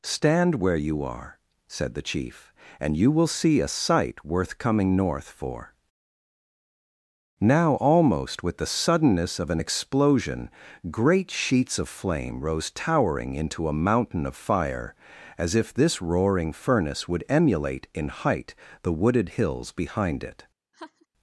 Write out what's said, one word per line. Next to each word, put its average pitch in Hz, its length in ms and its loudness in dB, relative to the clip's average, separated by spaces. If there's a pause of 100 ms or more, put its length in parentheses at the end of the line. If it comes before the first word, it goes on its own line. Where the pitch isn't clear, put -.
"Stand 170 520 2
where 90 240 2
you 76 240 -2
are," 62 340 -10 (300)
said 62 260 -6
the 71 80 -8
chief, - 500 -8 (280)
"and 76 180 0
you 113 140 4
will 160 160 2
see 156 320 2
a 71 80 0
sight 101 580 0
worth 90 320 -2
coming 101 380 2
north 87 340 0
for." 62 460 -12 (1600)
Now 143 360 4
almost 127 680 2
with 87 160 -4
the 80 80 -2
suddenness 120 760 2
of 82 100 -4
an 85 80 0
explosion, 117 920 0 (380)
great 165 420 2
sheets - 480 0
of 78 100 -4
flame 65 520 -4
rose 80 300 -2
towering 76 640 -2
into 78 340 -4
a 76 80 -2
mountain 98 500 0
of 67 80 -8
fire, 67 600 -4 (440)
as 85 160 -2
if 113 180 0
this 156 280 2
roaring 87 520 0
furnace 92 560 0
would 85 200 -2
emulate 82 640 2
in 76 160 -4
height - 460 -4 (280)
the 90 100 0
wooded 104 360 2
hills 65 420 -4
behind 85 520 -4
it. - 220 -14 (800)